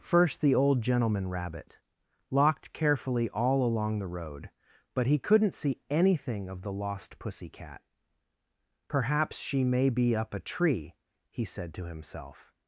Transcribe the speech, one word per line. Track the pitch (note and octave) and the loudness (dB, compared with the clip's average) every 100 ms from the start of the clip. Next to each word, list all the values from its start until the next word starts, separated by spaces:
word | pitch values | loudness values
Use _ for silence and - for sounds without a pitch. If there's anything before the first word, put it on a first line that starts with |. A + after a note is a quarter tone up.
First | - F3 F3 - | 4 4 4 4
the | D3 | 4
old | B2+ C#3 C3 | 4 4 2
gentleman | A2+ B2 A2+ G#2 F#2 | 2 2 2 0 -2
rabbit | F#2 F2 D#2 - - _ _ _ _ _ | -4 -4 -8 -14 -20 _ _ _ _ _
locked | C3+ D3 D3+ - | 2 2 0 -10
carefully | - D#3 D3 - B2 A#2+ | 0 2 2 0 0 0
all | G2+ B2 C3+ | 0 0 2
along | B2 A2+ G#2+ G#2+ | 2 0 0 -2
the | F#2 | -4
road, | F2 D#2+ C#2+ - _ _ _ _ | -6 -6 -8 -12 _ _ _ _
but | - | -2
he | B2 D3 | 2 0
couldn't | - G#3 G#3 | 4 4 4
see | - D3 B2+ _ | 0 -4 -4 _
anything | D3+ F#3+ F3 - G#2+ F#2+ | 2 4 2 -2 -6 -6
of | F#2 | -8
the | G2 | -6
lost | G2 G2+ G2+ - - | -4 -4 -6 -8 -8
pussy | A2 - E2 | -8 -8 -12
cat. | - D#2+ C#2 _ _ _ _ _ _ _ _ _ _ _ | -12 -14 -14 _ _ _ _ _ _ _ _ _ _ _
"Perhaps | C#3+ A#2 D3 - - | -2 0 0 -2 -4
she | - C3+ | -2 0
may | B2+ B2+ C3+ | 2 4 2
be | A#2+ A#2+ | 2 2
up | A2 A2 | 2 -2
a | G2+ | -6
tree," | - - E3+ G2+ D2+ _ _ _ _ | -6 -2 0 0 -4 _ _ _ _
he | - | -6
said | A2 - F2 | -4 -4 -8
to | F2 | -6
himself. | E2+ E2 D2+ E2 C#2 - - _ | -8 -8 -10 -10 -12 -16 -20 _